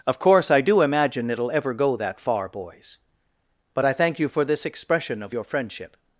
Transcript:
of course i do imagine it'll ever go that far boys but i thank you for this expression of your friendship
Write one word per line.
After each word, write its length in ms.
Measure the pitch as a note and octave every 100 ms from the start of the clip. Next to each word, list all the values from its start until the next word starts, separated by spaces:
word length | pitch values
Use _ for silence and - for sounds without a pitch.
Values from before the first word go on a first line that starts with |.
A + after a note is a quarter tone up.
| -
of 120 | B2+
course 300 | F#3 F#3+ -
i 120 | C#3
do 200 | C#3 G#3
imagine 480 | D3 D3 C#3+ C3+ A#2+
it'll 220 | A#2 A#2+
ever 220 | D#3 C#3
go 220 | A#2+ C#3 A#2+
that 220 | G2+ -
far 300 | - A2 F#2+
boys 480 | G2+ F2+ - - - _ _ _ _ _ _ _
but 120 | -
i 100 | C3+
thank 260 | C3+ E3+ D#3+
you 100 | D3
for 160 | D#3
this 200 | C#3+ D3
expression 560 | D#3+ - - E3 - A2
of 140 | G#2
your 120 | A#2
friendship 520 | G#2 D3 A2+ - F2+ _ _